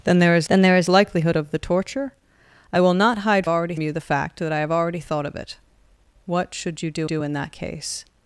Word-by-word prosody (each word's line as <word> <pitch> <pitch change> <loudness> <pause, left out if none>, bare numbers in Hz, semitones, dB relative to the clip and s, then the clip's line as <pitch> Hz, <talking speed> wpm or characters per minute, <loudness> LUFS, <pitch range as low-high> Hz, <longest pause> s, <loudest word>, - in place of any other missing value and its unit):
"Then 175 +1 +4
there 170 -1 +6
is 165 -2 +1
then 190 - +4
there 185 -1 +7
is 180 -1 +2
likelihood 175 -4 +4
of 150 -1 -4
the 155 - -3
torture?" 255 - -3 0.6
"I 175 - +4
will 180 0 +5
not 215 +1 +2
hide 195 -3 +3
already 170 +1 -1
you 155 -1 -3
the 165 - -5
fact 145 +1 -3
that 165 -3 -4
I 155 - -1
have 150 +2 -2
already 170 +1 -1
thought 150 0 -5
of - - -9
it." - - -12 0.7
"What 180 -1 -3
should 170 -3 -7
you 165 - -4
do 155 0 -5
do 155 -1 -3
in 145 0 -5
that 140 - -6
case?" - - -8
170 Hz, 240 wpm, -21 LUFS, 155-185 Hz, 0.7 s, there